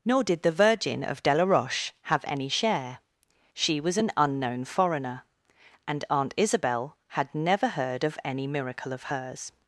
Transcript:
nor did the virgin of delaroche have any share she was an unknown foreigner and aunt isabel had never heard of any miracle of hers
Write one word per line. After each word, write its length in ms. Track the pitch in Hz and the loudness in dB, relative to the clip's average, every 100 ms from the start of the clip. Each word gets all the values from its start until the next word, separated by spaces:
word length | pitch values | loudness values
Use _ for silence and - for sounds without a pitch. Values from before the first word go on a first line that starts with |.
nor 200 | 226 262 | 2 2
did 180 | 220 165 | 2 2
the 100 | 170 | 2
virgin 520 | 160 214 226 139 123 | 4 4 4 0 -2
of 180 | - 139 | -4 0
delaroche 680 | 151 147 185 165 123 - - _ | 2 4 6 4 2 -6 -6 _
have 220 | - 151 | -2 0
any 240 | - 143 135 | 0 -4 -2
share 520 | - 220 175 127 127 _ _ _ _ _ | 0 0 0 -4 -12 _ _ _ _ _
she 260 | - - 147 | -4 0 0
was 200 | 160 175 | 0 0
an 100 | 220 - | 0 2
unknown 480 | 143 139 127 123 | 2 2 -2 -4
foreigner 600 | 131 - 185 151 131 127 _ _ _ _ - _ - | -4 0 2 0 -4 -8 _ _ _ _ -20 _ -6
and 160 | 147 - | -6 0
aunt 240 | 143 135 | 0 0
isabel 640 | - 214 208 131 120 135 _ _ | 0 2 2 0 -2 -4 _ _
had 200 | - 135 | -4 -2
never 320 | 151 165 196 240 | -2 0 2 0
heard 360 | 170 131 127 | 0 -2 0
of 140 | 156 - | -2 -2
any 220 | 147 135 139 | -6 -4 -4
miracle 460 | 147 127 123 135 | -4 -4 -8 -8
of 180 | 127 - | -8 -6
hers 400 | 139 131 123 - _ | -6 -6 -12 -14 _